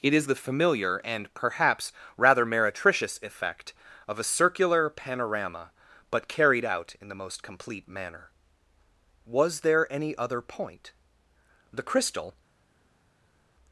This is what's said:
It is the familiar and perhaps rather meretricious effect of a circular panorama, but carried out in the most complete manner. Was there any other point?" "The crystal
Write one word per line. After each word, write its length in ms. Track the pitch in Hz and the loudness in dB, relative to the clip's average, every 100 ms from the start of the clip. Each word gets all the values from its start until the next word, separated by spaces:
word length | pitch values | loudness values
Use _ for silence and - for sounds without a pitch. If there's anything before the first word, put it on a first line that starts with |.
It 120 | 139 | 4
is 140 | 151 139 | 2 2
the 80 | |
familiar 640 | 135 - 135 175 127 95 95 | -2 -2 0 2 2 -2 -2
and 300 | 110 113 101 | -4 -8 -8
perhaps 580 | - 120 - 151 123 - - - - | -6 -4 2 2 2 -6 -14 -20 4
rather 280 | 123 127 | 6 6
meretricious 760 | 117 113 107 - 196 - 107 - | 4 2 2 4 2 2 -4 -6
effect 520 | 107 - 87 - - - - - - | -14 -8 -8 -8 -18 -20 -20 -18 -10
of 100 | 104 | -6
a 60 | |
circular 680 | 113 - 175 175 180 170 156 | -4 2 2 4 2 2 0
panorama, 800 | - 131 127 113 107 95 85 82 _ _ - _ | -6 -8 -4 -2 -2 -4 -8 -16 _ _ -20 _
but 200 | 117 - | -4 -2
carried 360 | - 147 123 | 4 4 4
out 300 | 113 90 87 - | 0 -4 -6 -18
in 80 | 101 | -14
the 100 | 95 | -12
most 240 | 95 - | -12 -12
complete 440 | - 92 - 104 - | -14 -16 -12 -12 -12
manner. 440 | 95 90 82 - _ _ _ _ _ _ _ _ _ | -10 -10 -12 -20 _ _ _ _ _ _ _ _ _
Was 360 | - 123 165 160 | -4 2 2 2
there 300 | 160 156 160 | 2 2 2
any 260 | 143 151 - | -2 -4 -4
other 240 | 120 123 | -4 -4
point?" 520 | - - 143 90 - _ _ _ _ _ _ _ _ | -8 -10 -10 -10 -20 _ _ _ _ _ _ _ _
"The 100 | - | -10
crystal 520 | - 262 247 - 80 _ _ _ _ _ _ _ _ _ _ _ _ _ _ | 0 0 0 -6 -10 _ _ _ _ _ _ _ _ _ _ _ _ _ _